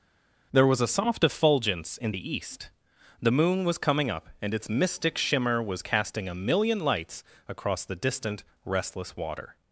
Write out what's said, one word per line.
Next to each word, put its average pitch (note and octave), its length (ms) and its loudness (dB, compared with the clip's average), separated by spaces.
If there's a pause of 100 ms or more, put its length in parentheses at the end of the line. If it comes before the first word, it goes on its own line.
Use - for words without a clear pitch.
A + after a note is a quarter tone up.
(520)
There C3+ 140 8
was B2+ 140 4
a A#2 80 4
soft A3+ 340 0
effulgence A#2+ 720 2
in A2 160 -4
the F#2+ 200 -6
east. - 400 -10 (520)
The A#2 120 4
moon F3+ 320 2
was E3+ 120 0
coming C#3+ 320 0
up, D#2+ 200 -6 (120)
and G#2 120 -2
its G#2+ 160 -4
mystic C3+ 480 -2
shimmer A#2+ 440 0
was G2 200 -4
casting G#2 480 -2
a F2 60 -6
million G3 440 0
lights A2+ 420 -2 (280)
across G2 340 -4
the F#2+ 120 -6
distant, G#2+ 480 -4 (200)
restless F#2 540 -4
water. D#2 400 -8 (140)